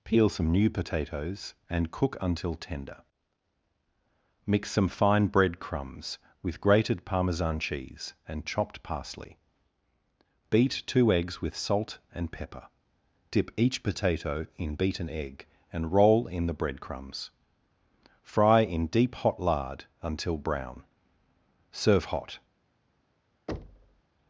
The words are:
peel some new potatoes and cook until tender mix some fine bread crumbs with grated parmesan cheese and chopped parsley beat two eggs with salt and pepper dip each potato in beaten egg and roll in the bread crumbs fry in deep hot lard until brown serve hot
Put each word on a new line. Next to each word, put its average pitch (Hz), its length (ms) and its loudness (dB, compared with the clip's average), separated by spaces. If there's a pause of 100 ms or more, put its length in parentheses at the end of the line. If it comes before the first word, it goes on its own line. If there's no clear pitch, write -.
peel 110 260 4
some 82 220 0
new 104 180 4
potatoes 82 840 -4 (160)
and 85 220 -2
cook - 300 -2
until 87 340 -2
tender - 480 -10 (1400)
mix 101 260 0
some 98 160 4
fine 104 400 4
bread 92 320 2
crumbs - 580 -10 (240)
with 85 180 -6
grated 101 460 2
parmesan 87 540 0
cheese - 560 -10 (120)
and 78 180 -8
chopped - 380 -4
parsley - 540 -10 (1120)
beat 123 360 2
two 120 280 4
eggs 87 280 0
with 85 140 -4
salt - 440 -2 (140)
and 85 180 -6
pepper - 360 -12 (600)
dip - 260 0
each 123 280 0
potato 80 720 -2
in 78 200 -4
beaten 90 360 -2
egg 71 380 -10 (260)
and 82 180 -4
roll 107 360 6
in 85 200 -2
the 82 60 -2
bread 73 260 -4
crumbs 67 520 -12 (920)
fry 110 380 6
in 85 260 -2
deep 123 300 2
hot - 240 0
lard 71 440 -2 (160)
until 80 360 -4
brown 67 480 -6 (880)
serve 101 320 2
hot - 340 -8 (1900)